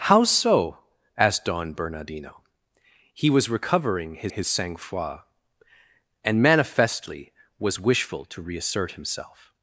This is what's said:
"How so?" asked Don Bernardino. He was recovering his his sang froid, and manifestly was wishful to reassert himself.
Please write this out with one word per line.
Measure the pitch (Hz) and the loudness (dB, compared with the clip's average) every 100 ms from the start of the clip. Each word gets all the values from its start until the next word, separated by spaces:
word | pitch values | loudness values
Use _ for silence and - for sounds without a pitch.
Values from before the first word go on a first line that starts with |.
"How | - 208 | 6 6
so?" | 233 - 233 165 82 - _ _ _ | 6 4 4 2 2 -8 _ _ _
asked | - 107 - | 2 2 2
Don | - 85 82 | -4 -4 -4
Bernardino. | 76 82 80 78 78 69 - _ _ _ _ _ _ _ | -6 -6 -8 -10 -12 -12 -20 _ _ _ _ _ _ _
He | - 151 | -2 4
was | 139 117 | 4 2
recovering | 113 - 180 139 92 80 | -2 0 0 2 -4 -6
his | 80 101 | -8 -8
his | - 90 | -2 0
sang | - 90 85 | 0 -4 -8
froid, | - 92 78 76 _ _ _ _ _ _ _ _ _ _ | -8 -6 -6 -10 _ _ _ _ _ _ _ _ _ _
and | 110 110 | -2 4
manifestly | 135 160 139 - 113 - - 76 - _ _ _ | 6 4 2 2 2 0 -10 -14 -14 _ _ _
was | 104 92 | -2 0
wishful | 107 123 - 80 69 | 0 0 -2 -10 -12
to | - | -12
reassert | 85 85 - 104 90 | -10 -6 -4 -4 -6
himself. | - 73 - - - _ _ | -8 -10 -10 -10 -20 _ _